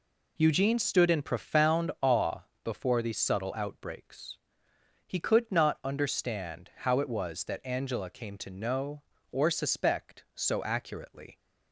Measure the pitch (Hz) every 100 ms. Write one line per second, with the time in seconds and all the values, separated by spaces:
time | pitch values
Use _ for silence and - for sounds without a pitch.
0 | _ _ _ - 160 156 208 233 - 185
1 | 175 160 - 117 - 151 156 165 165 -
2 | 135 120 85 90 - _ 113 110 127 120
3 | 117 107 - 104 95 104 104 - 90 82
4 | _ - - - _ _ _ _ _ _
5 | _ 185 - 233 226 180 151 - 139 139
6 | 143 - - 104 87 80 110 - 131 127
7 | 139 110 90 82 - 98 131 127 135 120
8 | 95 - 107 101 - 95 110 131 139 147
9 | _ _ _ 135 160 - 139 - 170 92
10 | - - _ - - 107 101 120 - 90
11 | - 76 78 - _ _ _